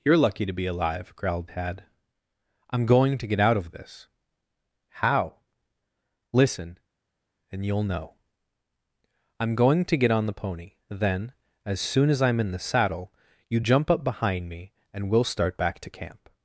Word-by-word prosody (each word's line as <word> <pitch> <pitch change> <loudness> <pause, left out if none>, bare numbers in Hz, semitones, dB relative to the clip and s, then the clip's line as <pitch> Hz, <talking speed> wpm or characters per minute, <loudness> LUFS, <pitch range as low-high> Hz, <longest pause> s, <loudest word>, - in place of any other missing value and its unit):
"You're 155 +4 +6
lucky 110 -8 +2
to 95 - -4
be 90 0 -4
alive," 90 0 -4
growled 85 -3 -4
Tad. 90 +2 -7 0.9
"I'm 120 -2 -1
going 130 +2 +5
to 120 - -7
get 105 -1 -1
out 110 +2 +6
of 85 -4 -5
this." - - -17 0.8
"How?" - - 0 0.9
"Listen, 90 -10 +2 0.7
and 95 +1 -8
you'll 100 +1 -1
know. 85 -6 -6 1.2
I'm 115 0 -1
going 140 +9 +4
to 170 - +2
get 120 -5 +3
on 110 -1 +2
the 105 - -4
pony; 95 -2 -9 0.2
then, 100 +2 -2 0.3
as 100 -3 -4
soon 140 +3 +3
as 145 -3 +2
I'm 125 -3 +3
in 105 -5 -1
the 90 - -5
saddle, 90 +1 -1 0.3
you 115 - 0
jump 130 +7 +3
up 165 -3 +3
behind 90 -9 -2
me 85 +5 -14 0.2
and 100 -1 -6
we'll 115 +3 +4
start - - -2
back - - -2
to - - -14
camp." - - -15
105 Hz, 165 wpm, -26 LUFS, 90-120 Hz, 1.2 s, You're